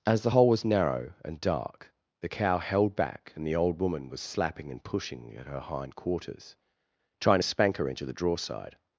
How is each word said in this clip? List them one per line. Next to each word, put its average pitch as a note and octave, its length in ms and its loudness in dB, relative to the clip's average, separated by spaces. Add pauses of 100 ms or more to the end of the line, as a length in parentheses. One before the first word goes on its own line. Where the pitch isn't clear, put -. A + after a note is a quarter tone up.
As A2 180 4
the A#2+ 80 2
hole B2 180 8
was A#2 160 4
narrow D#2 480 2 (140)
and D#2+ 160 -8
dark, - 520 -4 (280)
the F2 80 -6
cow F#2 300 0
held G2+ 360 2
back, - 400 -4
and D#2 120 -6
the D#2 80 0
old E2+ 240 2
woman E2 300 -2
was C2 120 -12
slapping D#2+ 480 -4
and B1+ 140 -10
pushing A#1+ 520 -8
at B1+ 120 -14
her C#2 120 -8
hind C2+ 360 -8
quarters, - 600 -6 (640)
trying G2+ 200 6
to F2+ 100 2
spank G2+ 300 2
her C#2+ 120 -2
into C2 160 -6
the C2 80 -8
draw E2+ 220 0
side. G#1 400 -8 (240)